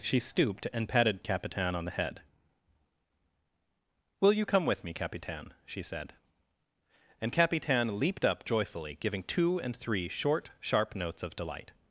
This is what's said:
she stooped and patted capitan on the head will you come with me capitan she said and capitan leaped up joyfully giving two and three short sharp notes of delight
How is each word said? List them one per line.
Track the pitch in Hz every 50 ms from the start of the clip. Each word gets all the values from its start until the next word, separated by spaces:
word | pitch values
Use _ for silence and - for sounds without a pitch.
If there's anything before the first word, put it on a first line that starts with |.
she | - - - 123
stooped | - - - - 156 110 95 - - - -
and | 117 113 101
patted | - 123 117 110 101 92 -
capitan | - 98 92 - 98 - 101 92 90 90
on | 87 85
the | 85
head | - - 87 67 - - - _ _ _ _ _ _ _ _ _ _ _ _ _ _ _ _ _ _ _ _ _ _ _ _ _ _ _ _ _ _ _ _ _ _ _ _ _ _ _
will | 190 196 214
you | 214 214
come | - - 190 170
with | 131 117 - -
me | 85 82
capitan | - 87 82 - 87 - - 82 76 - - - _ _
she | - - 101
said | 87 - 87 80 76 73 - _ _ _ _ _ _ _ _ _ _ _ _ _ _ _ _ _ _ _ - _
and | 110 120
capitan | - 170 170 165 170 156 - - 135 120 120 113 101 101
leaped | 131 180 190 - -
up | 110 90 - -
joyfully | - 120 110 104 - - 85 78 76 73 -
giving | - 107 95 95 87
two | - - 170 170 170 180 180
and | - 123 120
three | - - 120 110 95 87
short | 87 - - - 143 151 170 - - - _
sharp | - - - 107 107 - -
notes | 98 90 85 - - -
of | 82 -
delight | - 87 80 73 - - - - _ _ _